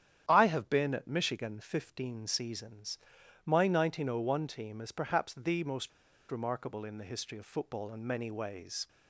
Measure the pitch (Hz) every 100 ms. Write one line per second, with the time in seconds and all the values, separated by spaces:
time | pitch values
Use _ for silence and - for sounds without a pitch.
0 | _ _ - 175 226 156 110 143 143 131
1 | - 156 - 120 113 107 - 160 - -
2 | 127 117 107 - 117 104 110 110 107 -
3 | - - - - - 160 190 170 160 160
4 | 135 120 117 143 151 - 107 107 113 -
5 | 156 170 - - 120 170 147 135 - _
6 | _ _ - 123 117 123 123 107 107 107
7 | 101 113 - 110 101 - - 110 104 110
8 | 117 120 117 107 104 95 87 - - _